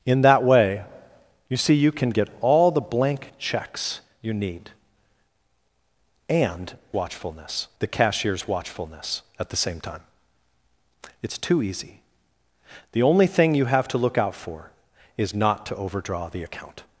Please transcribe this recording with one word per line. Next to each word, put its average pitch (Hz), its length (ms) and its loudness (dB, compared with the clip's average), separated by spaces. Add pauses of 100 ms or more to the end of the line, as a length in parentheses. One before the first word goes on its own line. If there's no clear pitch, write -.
In 127 160 4
that 135 220 8
way, 107 400 6 (640)
you 127 80 -2
see, - 160 2
you 147 180 4
can 131 200 -2
get 104 180 0 (120)
all 156 300 6
the 147 100 0
blank 131 560 -2
checks - 640 -8 (200)
you 113 120 -6
need 98 380 -6 (1600)
and 92 440 -2 (200)
watchfulness 82 760 -8 (100)
the 123 80 -2
cashier's 104 640 0
watchfulness 85 760 -8 (160)
at - 120 -6
the - 60 -6
same 85 240 -4
time. 82 200 -10 (1200)
It's - 160 -10
too 170 240 0
easy. - 380 -8 (920)
The 113 100 0
only 180 240 6
thing 160 280 4
you 135 120 2
have 131 220 2
to 131 100 -2
look 120 180 0
out 101 180 0
for 80 360 -14 (460)
is 101 180 -4
not 104 320 0
to - 100 -8
overdraw 92 520 -6
the 90 140 -8
account. - 400 -16 (180)